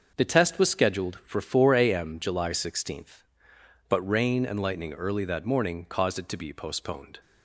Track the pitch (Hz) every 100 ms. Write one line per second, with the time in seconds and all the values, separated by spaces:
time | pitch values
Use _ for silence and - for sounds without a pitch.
0 | _ - 131 160 170 - 185 - 113 95
1 | 92 90 - 104 - 131 135 127 123 90
2 | 80 82 - 90 85 85 85 - - 73
3 | - - _ _ _ - - _ _ 95
4 | 95 110 123 123 127 101 98 92 82 76
5 | 92 104 92 82 95 135 98 85 87 -
6 | 92 95 85 87 80 - 80 76 - 73
7 | 67 - _ _